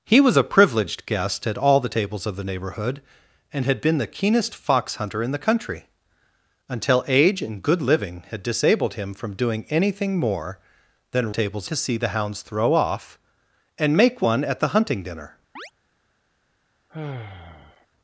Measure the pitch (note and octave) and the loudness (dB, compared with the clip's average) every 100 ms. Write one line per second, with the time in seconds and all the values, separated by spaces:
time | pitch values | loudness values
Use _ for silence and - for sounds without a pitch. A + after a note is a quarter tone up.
0 | - A#3+ C#4 D3 B2+ - F#3+ A2+ F#2 - | 6 6 8 4 4 6 6 4 -2 -6
1 | - G#2 G2 - A#2 G#2 C#3 C#3 B2 A2+ | -4 -2 -2 -4 -4 0 4 4 2 -2
2 | G2+ G2+ G#2+ F#2 F#2+ F#2 F#2 G2+ A2 C#3 | -2 -4 -6 -6 -6 -6 -6 -4 -6 -6
3 | _ _ _ _ _ C#3+ B2+ A#2+ D3+ D#3+ | _ _ _ _ _ -4 -2 0 0 0
4 | G#2+ - G3 A#3 - - - B2+ - - | -2 -2 0 2 -2 -8 0 0 0 -6
5 | G#2 A2 A#2+ C#3+ - A3+ - E2 _ _ | -6 -4 -4 -2 0 0 -2 -12 _ _
6 | _ _ _ _ _ _ - B2 - B2+ | _ _ _ _ _ _ -8 -6 2 2
7 | A#2+ B2+ E3 F#3+ B2 G#2 C#3 F3 B2 D3+ | 4 4 4 2 -6 -4 0 0 2 0
8 | F#2+ F2+ - A2 A#2+ A2+ D#3 G#3 A#2 - | 0 -10 -10 -8 -4 0 2 2 0 -4
9 | G2 G2 A2 G2+ B2 A2 - D#3 G3+ G3 | -8 -8 -10 -2 -2 -2 -2 0 0 -2
10 | G3 F#3+ B2 F#2 D#2+ F#2+ _ _ _ _ | -2 0 0 0 -4 -10 _ _ _ _
11 | _ B2 A2+ G#2 G#2 G2+ - D3+ - A#2 | _ -2 -2 -2 -2 -4 -6 -6 -2 -2
12 | A2+ G#2+ G#2 G2+ - G#2+ A#2 D#3+ F2 G2+ | -2 -2 -4 -6 -6 0 2 2 2 -4
13 | - - _ _ _ _ _ - D3+ D#3 | -10 -20 _ _ _ _ _ -2 2 4
14 | B3 B3 A#2 A#2 D3 C3 C#3+ G#3+ A3 G#2+ | 4 4 2 2 0 -2 2 2 0 -2
15 | F2+ D#2+ D2 _ _ - - _ _ _ | -4 -10 -14 _ _ -20 -20 _ _ _
16 | _ _ _ _ _ _ _ _ _ D#3+ | _ _ _ _ _ _ _ _ _ -12
17 | D3+ B2+ G#2+ F#2 E2+ D#2 D2+ _ _ _ | -10 -10 -12 -14 -18 -20 -20 _ _ _